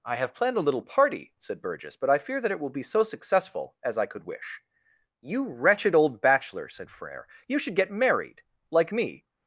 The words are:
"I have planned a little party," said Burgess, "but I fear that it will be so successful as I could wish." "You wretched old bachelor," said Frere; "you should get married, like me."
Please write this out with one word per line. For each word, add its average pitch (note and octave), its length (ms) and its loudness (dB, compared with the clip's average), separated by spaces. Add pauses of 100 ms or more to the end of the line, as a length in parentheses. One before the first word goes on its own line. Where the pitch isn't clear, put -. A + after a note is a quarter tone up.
"I A#2+ 120 -4
have B2 180 -2
planned B3 240 0
a G3+ 40 2
little C#3 200 2
party," F#3+ 560 0
said - 240 -10
Burgess, D#2 340 -8
"but C3 140 -2
I C#3 80 6
fear C4 240 -6
that G#3+ 100 -2
it F#3 80 -6
will C#3+ 100 -6
be C3 140 -6
so A3 200 0
successful - 800 -2
as A#2 140 -2
I G#2+ 80 0
could E2 220 -14
wish." - 360 -12 (600)
"You G#3+ 220 -4
wretched F3 500 2
old D3+ 280 6
bachelor," A2+ 460 2
said - 220 -16
Frere; C#2 380 -14 (200)
"you C#4 100 -2
should G#3 180 -4
get F#3+ 160 0
married, F3+ 500 -2 (300)
like E3 220 2
me." D#3+ 340 -6 (220)